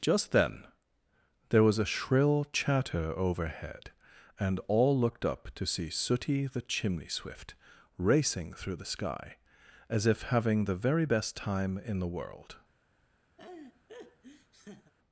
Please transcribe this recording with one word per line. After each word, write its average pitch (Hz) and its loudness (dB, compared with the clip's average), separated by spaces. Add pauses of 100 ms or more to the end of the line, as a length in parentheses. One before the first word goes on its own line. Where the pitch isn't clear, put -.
Just 185 0
then 73 2 (840)
there 110 8
was 107 6
a 107 2
shrill 143 2
chatter 104 0
overhead 85 -4 (480)
and 95 0
all 127 4
looked 120 0
up - -4
to - -6
see 82 -4
Sooty 139 -2
the 127 -6
Chimney - -4
Swift - -10 (440)
racing 92 2
through 92 -8
the 98 -12
sky - -8 (520)
as 107 0
if 110 4
having 110 2
the 95 0
very 139 2
best 117 0
time 95 -2
in 101 -4
the 92 0
world. 71 -8 (2500)